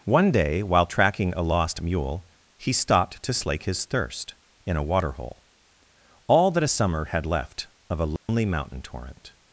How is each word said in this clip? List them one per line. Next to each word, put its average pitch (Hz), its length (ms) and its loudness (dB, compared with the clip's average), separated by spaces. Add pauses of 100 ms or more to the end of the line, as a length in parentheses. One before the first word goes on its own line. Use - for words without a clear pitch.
One 170 260 4
day, 87 320 2
while 87 220 4
tracking 98 480 2
a 85 80 -4
lost 82 400 0
mule, 85 440 -4 (320)
he - 160 -4
stopped - 500 2
to 127 100 -4
slake - 300 -4
his - 220 -4
thirst - 500 -6 (300)
in 87 120 0
a 73 60 0
waterhole 73 580 -2 (880)
all 170 180 6
that 165 140 2
a 151 40 0
summer 85 400 0
had 80 200 -2
left 78 420 -4 (220)
of 80 100 -2
a 82 60 0
lonely 113 400 -2
mountain 73 380 -4
torrent. - 500 -16 (200)